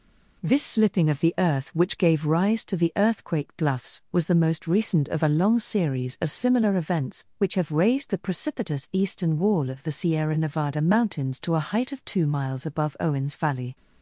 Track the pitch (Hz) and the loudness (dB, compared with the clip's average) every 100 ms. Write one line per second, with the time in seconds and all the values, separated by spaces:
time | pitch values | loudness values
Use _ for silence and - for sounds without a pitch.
0 | _ _ _ _ 156 285 - - 214 - | _ _ _ _ 0 2 2 2 2 4
1 | 156 143 165 - 180 139 - 160 175 - | 2 2 0 2 0 0 -2 -2 -2 2
2 | 170 160 151 165 196 220 - 170 170 - | 2 2 2 2 2 0 -2 0 0 2
3 | 214 220 - 156 - - 151 127 - - | 0 0 -4 -4 -4 -2 -2 0 -6 -10
4 | _ 175 - 170 160 165 - 190 214 170 | _ -2 2 2 2 0 0 0 2 0
5 | 139 160 156 151 196 233 - 208 160 131 | 0 0 2 2 2 2 0 0 0 -2
6 | 127 - 151 - 247 247 214 190 160 170 | -4 -4 -2 0 2 2 2 0 0 -2
7 | 131 - - _ 196 190 170 151 202 269 | -2 -6 -12 _ -2 0 0 2 2 2
8 | - 185 - 180 - - 220 143 - 190 | -2 -4 -2 -2 -2 -4 -4 -4 -2 -2
9 | 196 - 165 156 202 190 131 135 160 147 | -2 0 -2 0 2 0 -2 -4 -4 -2
10 | 170 156 156 156 156 156 147 151 156 220 | 0 0 0 0 -2 -2 -2 0 2 2
11 | 226 - 131 131 - 160 147 214 254 269 | 0 -2 -4 -4 -2 -2 0 -2 -2 -6
12 | - 202 151 143 135 131 156 156 151 - | -4 0 0 0 -4 -4 -6 -4 -4 -2
13 | 170 139 139 - 156 127 123 - _ _ | -2 0 -4 -2 -2 -2 -6 -10 _ _